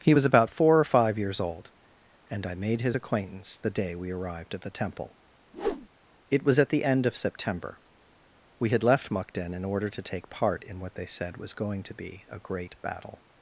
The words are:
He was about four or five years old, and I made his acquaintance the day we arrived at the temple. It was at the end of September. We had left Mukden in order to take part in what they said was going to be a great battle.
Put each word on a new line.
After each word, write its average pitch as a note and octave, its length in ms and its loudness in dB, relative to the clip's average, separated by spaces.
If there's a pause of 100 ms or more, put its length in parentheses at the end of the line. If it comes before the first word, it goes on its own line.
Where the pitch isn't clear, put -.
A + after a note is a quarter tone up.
He D#3+ 100 8
was C#3+ 140 8
about B2 260 6
four D#3+ 280 6
or D3+ 60 6
five A2 340 4
years G2 220 -2
old, E2+ 300 -4 (600)
and G2 160 -4
I F2+ 80 -4
made G#2+ 260 0
his B2 160 0
acquaintance F#2+ 640 -4
the A2+ 120 -4
day F#2 260 -2
we F2+ 140 -6
arrived F2+ 440 -6
at F#2 80 -10
the G2 80 -10
temple. - 460 -6 (1120)
It C#3 140 2
was C3+ 140 4
at C#3+ 120 4
the D3+ 140 0
end C3 220 2
of A#2 100 0
September. - 640 -6 (800)
We A#2 100 2
had A2 140 2
left B2+ 280 4
Mukden F#2 420 -6
in F#2 100 -6
order G2 260 -2
to G2 120 -10
take - 280 -8
part F#2+ 340 -2
in F#2 160 -12
what F#2 140 -10
they F2+ 120 -8
said F2 320 -6
was - 160 -10
going G2+ 300 -4
to - 100 -12
be F2+ 360 -14
a G#2+ 100 -12
great F2+ 420 -10
battle. - 460 -10 (140)